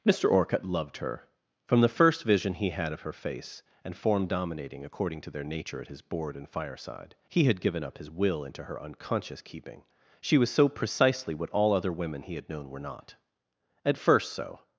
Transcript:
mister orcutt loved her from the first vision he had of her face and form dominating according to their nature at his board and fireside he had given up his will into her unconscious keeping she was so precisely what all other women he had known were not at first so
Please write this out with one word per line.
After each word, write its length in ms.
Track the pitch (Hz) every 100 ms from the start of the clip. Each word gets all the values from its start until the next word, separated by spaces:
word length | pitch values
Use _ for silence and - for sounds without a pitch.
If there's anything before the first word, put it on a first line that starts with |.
mister 240 | 220 190 -
orcutt 380 | 95 87 -
loved 320 | 95 87 73 -
her 300 | 67 58 _ _ _ _ -
from 140 | 123
the 140 | 117
first 280 | - 165 -
vision 320 | 110 101 98
he 160 | 92 98
had 200 | 82 80
of 100 | 78
her 120 | 78
face 480 | - 85 64 - - _ _
and 120 | -
form 300 | 90 113 101
dominating 580 | 92 92 87 78 69 69
according 380 | 71 - 92 78
to 80 | 76
their 140 | 73
nature 360 | 73 80 - 67
at 100 | -
his 120 | 71
board 340 | _ 82 78
and 140 | 69 73
fireside 640 | - 76 65 - 73 90 _ _
he 140 | 180
had 180 | 139 95
given 220 | 98 82
up 160 | 69 -
his 100 | 76
will 340 | 82 98 78
into 200 | 69 -
her 180 | 71 76
unconscious 600 | 76 80 - 113 - -
keeping 400 | - 80 - - _ _ _ _
she 200 | - 147
was 100 | 120
so 180 | - 147
precisely 680 | - 110 - 131 127 -
what 160 | 78 80
all 200 | 104 107
other 200 | 98 92
women 320 | 82 82 73
he 120 | -
had 140 | 80 -
known 220 | 76 69
were 80 | 69
not 360 | 71 131 - - _ _ _ _ _ _
at 120 | 143 139
first 360 | - 123 -
so 280 | - 90 87 _